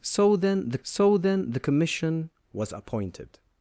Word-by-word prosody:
So 205 0 +4
then 195 -6 0
the 130 +2 -4
so 200 0 +3
then 195 -7 0
the 130 +2 -4
Commission 160 +2 0 0.2
was 105 0 -6
appointed. 100 -3 -9
160 Hz, 150 wpm, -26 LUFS, 120-195 Hz, 0.2 s, So